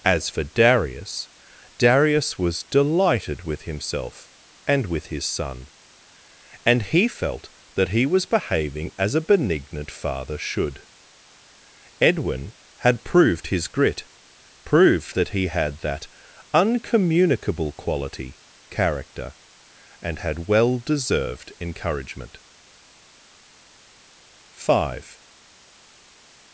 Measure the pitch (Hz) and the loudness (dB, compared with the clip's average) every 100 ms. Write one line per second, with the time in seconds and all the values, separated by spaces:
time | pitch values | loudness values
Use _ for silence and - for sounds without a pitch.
0 | 98 87 - - 73 - 117 123 76 65 | 2 2 0 -6 -4 4 4 4 0 -8
1 | - - - - - - - - 120 131 | -12 -12 -14 -20 -20 -20 -20 2 4 6
2 | 151 147 - - 87 85 - 139 143 165 | 4 2 -2 -2 -2 -2 0 0 2 2
3 | 190 120 - 71 87 76 - 76 - 73 | 2 0 -2 -8 -6 -8 -8 -10 -6 -6
4 | 62 - - - - - - 143 101 80 | -8 -12 -20 -20 -20 -10 -2 0 0 -4
5 | - 76 - - 71 64 65 - _ _ | -4 -6 -6 -6 -8 -10 -16 -20 _ _
6 | _ - - - - - 120 123 110 - | _ -20 -20 -20 -20 -2 2 2 2 2
7 | 233 - 80 62 - - - - 90 110 | 2 -2 -4 -4 -12 -20 -8 0 2 2
8 | 135 185 - 220 - 85 76 76 80 - | 2 0 0 -2 0 0 0 -4 -8 -2
9 | 98 147 160 196 113 78 69 76 73 - | 0 0 2 2 4 -2 -4 -10 -10 -6
10 | 78 65 65 73 - - 78 67 - - | -6 -4 -6 -8 -6 -2 -2 -4 -20 -20
11 | - - - - - - - - - - | -20 -20 -20 -20 -20 -20 -20 -20 -20 0
12 | 139 180 92 65 82 - - - 123 123 | 2 2 -4 -4 -8 -16 -20 0 0 0
13 | - 175 143 82 - 90 - - 127 - | 2 4 4 2 -2 -4 -2 0 0 0
14 | - - - _ - - - 156 180 90 | -14 -20 -20 _ -20 -20 2 6 6 4
15 | - - - 98 90 87 76 71 78 69 | 0 -2 0 0 0 0 -2 -4 -6 -6
16 | - - - - - 165 208 240 - 226 | -10 -20 -20 -20 0 2 4 0 2 2
17 | 180 160 180 120 - 85 78 - - 73 | 4 4 4 2 -2 -2 -4 -4 -4 -4
18 | 69 - 65 - - - - - 90 71 | -4 -8 -12 -12 -20 -20 -10 -2 0 -2
19 | - - 64 - _ _ - - - - | -8 -10 -12 -14 _ _ -20 -20 -20 -10
20 | 85 80 82 78 85 107 120 127 120 151 | -8 -4 -4 -4 2 4 4 0 -2 -4
21 | - 80 65 64 - - 85 82 90 73 | 0 0 -2 -8 -14 -10 -8 -6 -4 -4
22 | 65 - 60 - - - - - - - | -6 -12 -14 -18 -20 -20 -20 -20 -20 -20
23 | - - _ - _ - _ - - _ | -20 -20 _ -20 _ -20 _ -20 -20 _
24 | - _ - - _ - - 123 76 64 | -20 _ -20 -20 _ -8 0 2 0 -6
25 | - - - - _ _ _ _ _ - | -14 -20 -20 -20 _ _ _ _ _ -20
26 | - _ _ - _ | -20 _ _ -20 _